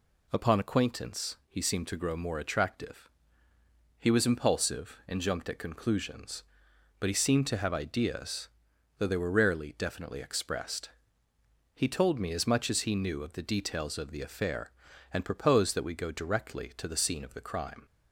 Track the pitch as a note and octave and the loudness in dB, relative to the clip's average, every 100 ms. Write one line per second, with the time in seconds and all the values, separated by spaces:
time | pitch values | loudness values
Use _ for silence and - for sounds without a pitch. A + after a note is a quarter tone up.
0 | _ _ _ A2 A#2 G#2 - C3 B2 - | _ _ _ 2 6 6 6 4 4 0
1 | A#1 - - - _ - - F#2 F2 F2 | -8 -6 -8 -8 _ -2 0 0 -2 -4
2 | E2+ E2 E2+ D#2 - - F#2+ - - - | -2 -2 -2 -4 -2 0 0 -2 -14 -14
3 | - _ _ _ _ _ _ _ _ _ | -20 _ _ _ _ _ _ _ _ _
4 | A#2 A#2 A#2+ A#2+ A#2+ E2+ - B1+ F2+ - | 4 6 6 4 4 4 0 -2 -8 -16
5 | - F#2+ F#2 F2 - - F2 E2+ - G2+ | -6 -2 0 -2 -4 -8 -8 -4 0 0
6 | - - - - _ _ _ _ _ _ | 0 -12 -12 -12 _ _ _ _ _ _
7 | G2 G2+ - C#3 C3+ G#2 F#2+ E2+ D2+ - | -2 2 4 4 4 0 0 -2 -2 0
8 | A2 C2 - - - _ _ _ _ _ | -2 -2 -8 -10 -10 _ _ _ _ _
9 | G2+ F2+ F2 G2 G#2+ E2 D2+ - F2 - | -2 0 2 4 4 2 -6 -6 -6 -6
10 | F2 C#2+ - - - - - - - _ | -10 -10 -6 -6 -4 -6 -4 -8 -10 _
11 | _ _ _ _ _ _ _ _ C3 - | _ _ _ _ _ _ _ _ -2 4
12 | F#3 C#3 F2+ E2+ - A#2 - G#2+ - G2+ | 2 4 -2 0 2 2 2 -2 0 0
13 | F#2+ D2 D2+ - E2+ G#2 - E2 - - | -2 -4 -6 -8 -4 -2 -2 -4 -4 -6
14 | C#2+ - - - G2 B1+ - _ - - | -8 -8 -10 -4 -4 -4 -10 _ -20 -20
15 | - - - F#2+ D3+ B2+ F#2 - D#2+ E2 | -6 -6 -4 0 6 6 6 0 -4 -4
16 | E2 D#2+ E2 G#2+ - - - - E2 - | -6 -6 -2 -2 -2 -10 -10 -10 -6 -2
17 | - D#2 C2+ - - F2+ C#2+ - - _ | 0 -2 -8 -12 -6 -6 -6 -12 -20 _
18 | _ | _